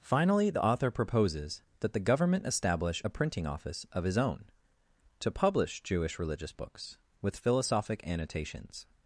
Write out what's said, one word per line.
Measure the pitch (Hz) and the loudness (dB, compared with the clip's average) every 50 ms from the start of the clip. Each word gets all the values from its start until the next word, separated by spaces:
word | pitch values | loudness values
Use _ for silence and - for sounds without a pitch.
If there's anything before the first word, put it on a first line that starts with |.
Finally | _ - - 139 170 185 202 208 208 208 | _ 0 2 2 4 4 4 4 2 2
the | - - | 2 2
author | - 107 120 - 139 123 | 4 4 4 4 0 0
proposes | - - 113 - - 113 107 92 76 76 73 73 - - _ _ _ _ | 0 0 -2 2 4 4 4 4 2 -2 -6 -8 -10 -12 _ _ _ _
that | - 147 - | -4 -2 -2
the | 110 | 0
Government | 92 101 123 147 175 175 180 185 - | 4 4 4 4 4 2 2 2 0
establish | - - - - 92 87 80 87 85 85 - | -2 -4 0 2 0 2 2 2 0 -2 -2
a | - 107 | -4 -6
printing | - - 151 160 - - 82 | -2 -2 -2 -2 -2 -4 -4
office | 73 71 - - - - - - _ | -4 -4 -4 -6 -8 -10 -10 -12 _
of | - 92 85 | -4 0 0
his | 92 92 | 2 2
own, | 110 135 120 73 - - - _ _ _ _ _ _ _ _ _ _ _ - _ _ | 2 2 0 -2 -6 -12 -20 _ _ _ _ _ _ _ _ _ _ _ -20 _ _
to | - 117 | -4 -4
publish | - - - 196 196 139 85 - - - | 0 2 2 2 4 2 0 0 -2 -12
Jewish | - - 98 87 82 80 - - | -4 -2 0 0 0 -2 -2 -4
religious | 87 78 76 73 80 - | -4 -4 -4 -6 -8 -12
books | - - - - _ - - - - _ _ _ _ _ | -10 -10 -12 -12 _ -14 -14 -14 -16 _ _ _ _ _
"with | - 98 - | -6 -6 -6
philosophic | - - 123 123 131 127 - 123 107 107 - 110 - - | 0 0 2 2 2 2 2 0 0 0 -2 -6 -6 -4
annotations." | 85 87 82 80 - - 80 76 - - - - - - - - _ _ _ _ | -4 -2 -2 -4 -4 -4 -6 -6 -4 -8 -12 -14 -14 -16 -18 -18 _ _ _ _